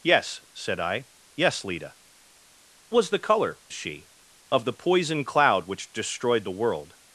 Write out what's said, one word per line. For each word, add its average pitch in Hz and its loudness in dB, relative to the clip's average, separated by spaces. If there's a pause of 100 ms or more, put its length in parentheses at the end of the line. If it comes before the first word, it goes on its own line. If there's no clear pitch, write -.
'Yes,' 160 4 (120)
said 92 -6
I, 95 -4 (280)
'yes, 156 0
Leda.' 82 -8 (960)
'Was 226 2
the 196 0
color,' 175 0 (120)
she, 73 -12 (440)
'of 131 2
the 120 -2
poison 160 0
cloud 110 4
which - -10
destroyed 113 -2
the 98 -6
world?' 92 -4 (200)